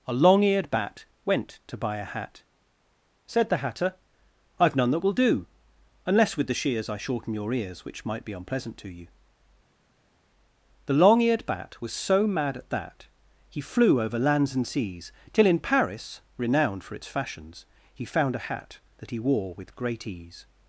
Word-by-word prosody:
A 125 - -3
long 180 +10 +7
eared 195 -1 +2
bat - - -3 0.2
Went - - -1
to - - -10
buy 105 0 -3
a 105 - -6
hat. 95 - -9 0.9
Said 230 -1 +1
the - - +2
hatter, 185 +1 -3 0.7
"I've 175 -5 +5
none 125 -2 +3
that 165 - +1
will 195 +1 +2
do, 255 +2 +3 0.6
Unless 205 +1 +4
with 145 -3 -1
the 125 - -1
shears 115 -5 -1
I 105 - -4
shorten 115 0 -5
your 105 +3 -4
ears, 100 -8 -5
Which - - -11
might 110 +1 -5
be 105 - -8
unpleasant 115 +5 -7
to 100 - -12
you." 85 -1 -16 1.8
The 140 - 0
long 195 +10 +8
eared 230 -1 +2
bat - - -6
Was 115 - -7
so 195 +3 +2
mad 150 -9 -1
at - - -14
that - - -7 0.4
He 145 - -7
flew 215 - +4
over 115 +1 -2
lands 145 0 +2
and 125 -2 -1
seas, 95 - -5 0.2
Till 220 -3 +7
in 170 -2 +5
Paris 260 - -1 0.2
(renowned 120 - +1
For - - -12
its - - -11
fashions) 80 +2 -7 0.3
he - - -9
found - - 0
A - - -7
hat - - -8 0.2
that - - -15
he 120 - -5
wore 110 -7 -1
with 95 -2 -15
great 120 -3 -5
ease. 85 -4 -12
130 Hz, 185 wpm, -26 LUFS, -, 1.8 s, long